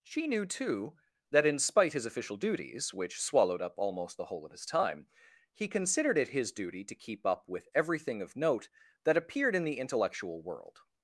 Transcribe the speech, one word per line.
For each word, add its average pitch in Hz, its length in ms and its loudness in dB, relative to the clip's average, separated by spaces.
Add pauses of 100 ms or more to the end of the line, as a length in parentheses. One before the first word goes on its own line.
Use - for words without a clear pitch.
She 320 240 -4
knew, 214 180 0
too, 151 500 -4 (360)
that 147 140 8
in 147 140 4
spite 180 340 6
his 120 120 -2
official 110 320 -4
duties, 101 560 -4
which 92 260 -4
swallowed 90 420 4
up 90 160 -4
almost 90 400 -4
the 87 80 -6
whole 78 200 -8
of - 60 -18
his - 140 -16
time, 87 420 0 (460)
he 208 140 -4
considered 208 500 2
it 131 120 2
his 127 220 -2
duty 92 340 -6
to - 100 -14
keep - 300 -10
up 92 220 0
with 90 260 -8
everything 151 480 0
of 85 140 -10
note 139 340 0 (340)
that 156 140 4
appeared 233 380 0
in 175 80 2
the 143 160 -2
intellectual 98 640 -2
world. 78 400 -12 (220)